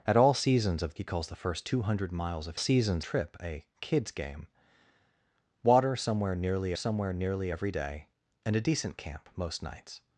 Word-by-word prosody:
At 105 +1 +5
all 135 +4 +10
seasons 120 - +3
of 85 -1 -4
he 100 - -7
calls 85 -3 -4
the - - -11
first - - -4
two 125 -2 0
hundred 100 -4 -1
miles 85 -2 -4
of 80 - -9
seasons 110 - +3
trip - - -3
a 80 -4 -8 0.2
"kid's - - 0
game." 75 +4 -8 1.2
"Water 130 +2 +7
somewhere 105 -6 0
nearly 95 0 -1
somewhere 100 -1 -1
nearly 95 0 -2
every 100 +4 -3
day, 75 -3 -6 0.4
and 110 - +1
a 110 - +2
decent 160 +4 0
camp - - -12
most - - -4
nights." - - -12
95 Hz, 175 wpm, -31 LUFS, 85-110 Hz, 1.2 s, all